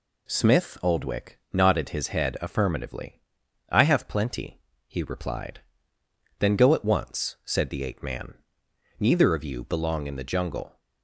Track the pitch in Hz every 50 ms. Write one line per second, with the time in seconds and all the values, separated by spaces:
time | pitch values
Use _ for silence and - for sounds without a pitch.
0 | _ _ _ _ _ - - - - 107 123 170 - - - - - 90 85 78
1 | - 67 58 58 - - - _ _ _ - 95 95 95 85 80 73 - - 78
2 | 69 - - 85 73 67 - - 85 85 - 110 104 95 82 82 - - - -
3 | 73 - _ _ _ _ _ _ _ _ _ _ _ _ - 95 135 156 156 120
4 | - - - 104 107 120 - - - - - _ _ _ _ _ _ _ - 92
5 | 78 - 65 - - - 60 57 50 - - - _ _ _ _ _ _ _ _
6 | _ _ _ _ _ _ _ _ 101 101 104 101 123 135 156 - - 104 104 71
7 | 53 - - - - - - _ _ - - 98 80 67 73 67 67 65 60 -
8 | - 69 64 60 - - - _ _ _ _ _ _ _ _ _ _ _ _ -
9 | 104 113 160 170 175 101 82 76 80 73 65 60 57 _ 85 82 80 82 82 76
10 | 73 71 69 67 65 - - 92 90 85 - 57 - - _ _ _ _ _ _